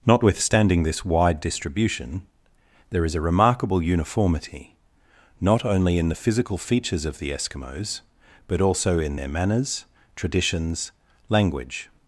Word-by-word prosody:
Notwithstanding 105 -4 +5
this 80 +4 -2
wide 85 -2 +3
distribution, 95 - -3 0.7
there 85 -2 0
is 80 - -2
a 85 - -2
remarkable 95 +2 +3
uniformity, 85 +1 -1 0.6
not 110 +6 +3
only 90 -3 +2
in 85 0 +1
the 80 - -2
physical 115 -4 -1
features 115 -8 -1
of 75 - -6
the 70 - -5
Eskimos, 70 +8 -6 0.5
but - - -1
also 95 -1 +2
in 75 -3 -2
their 70 -1 -7
manners, 100 - -1 0.3
traditions, 85 -3 -2 0.3
language. 85 - 0
90 Hz, 125 wpm, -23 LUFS, 80-105 Hz, 0.7 s, Notwithstanding